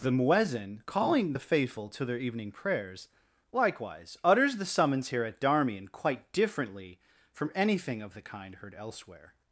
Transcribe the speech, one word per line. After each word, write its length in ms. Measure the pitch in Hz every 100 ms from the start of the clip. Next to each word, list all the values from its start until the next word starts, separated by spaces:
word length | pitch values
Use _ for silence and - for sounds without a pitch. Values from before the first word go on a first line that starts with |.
The 80 | 127
muezzin, 720 | 131 127 190 214 117 101 107 -
calling 480 | 196 240 311 180
the 80 | 135
faithful 480 | - 156 127 - 107
to 160 | -
their 140 | 127 120
evening 340 | 127 113 104
prayers, 560 | - 196 156 95 92 - _ _ _ _
likewise 680 | 240 226 - 104 80 85 -
utters 320 | 170 208 277
the 100 | 233
summons 440 | 190 - 151 135 123
here 160 | 123
at 180 | 113 -
Darmian 460 | 135 151 135 101 98
quite 400 | - 160 123 _
differently 680 | 180 214 180 113 98 92 90 _ _ _
from 160 | - 151 190
anything 480 | 208 190 143 113
of 100 | 104
the 80 | 107
kind 320 | - 104 95
heard 220 | 92 101 92
elsewhere. 560 | 107 - - 82 85 _ _